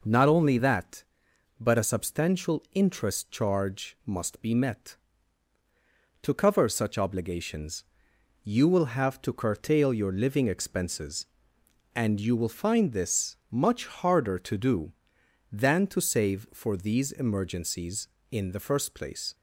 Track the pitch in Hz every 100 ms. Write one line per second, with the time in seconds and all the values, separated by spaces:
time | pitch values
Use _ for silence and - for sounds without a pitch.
0 | 107 117 139 165 151 123 135 104 - -
1 | _ _ _ _ _ _ 117 117 107 117
2 | - - 165 185 - 156 _ 190 196 -
3 | 104 - - - 107 98 98 98 - _
4 | - 95 - - 110 117 131 - - -
5 | _ _ _ _ _ _ _ _ _ _
6 | _ _ - 135 202 202 120 - 107 -
7 | 98 92 85 85 - 80 76 - _ _
8 | _ _ _ _ 104 107 156 180 143 123
9 | 135 - - - 113 101 - 151 139 117
10 | 98 95 131 143 120 90 - 95 90 -
11 | 76 76 - _ _ _ _ _ _ -
12 | 110 104 107 117 113 - 208 233 190 104
13 | 85 - - - _ 117 185 247 - -
14 | 180 180 107 92 - 101 127 101 76 _
15 | _ _ _ _ _ 107 135 165 196 -
16 | - 123 104 98 107 - 117 98 101 117
17 | 135 - 127 101 92 90 82 - 87 98
18 | - _ _ 113 95 95 - 143 - -
19 | 69 - - -